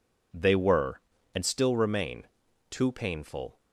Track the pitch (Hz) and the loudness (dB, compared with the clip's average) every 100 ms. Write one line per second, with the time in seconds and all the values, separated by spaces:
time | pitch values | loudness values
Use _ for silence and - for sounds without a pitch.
0 | _ _ _ 85 95 98 92 85 67 - | _ _ _ 0 4 4 4 4 2 -8
1 | _ _ _ - - - 131 120 110 104 | _ _ _ -6 -6 0 0 2 0 0
2 | 78 62 - _ _ _ _ - 127 - | -4 -8 -16 _ _ _ _ -2 -2 -2
3 | 110 80 76 78 62 _ _ | -6 -6 -8 -10 -10 _ _